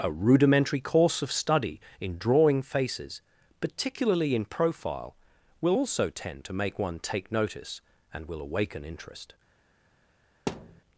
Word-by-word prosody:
A - - +1
rudimentary 140 - +5
course 165 +5 +3
of 145 - -4
study 155 -1 +1 0.2
in 90 -3 -7
drawing 135 - +5
faces, 130 - -4 0.4
particularly 205 - -1
in 110 -3 0
profile, 165 +8 -3 0.5
will 175 +3 +3
also 260 +3 +1
tend 70 - -10
to 95 - -10
make 100 +1 -4
one 85 -5 -4
"take 100 +2 -5
notice" 110 -3 -3 0.3
and 80 0 -11
will 80 -2 -8
awaken 75 +1 -4
interest. 80 +2 -14
125 Hz, 125 wpm, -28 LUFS, 95-155 Hz, 0.5 s, rudimentary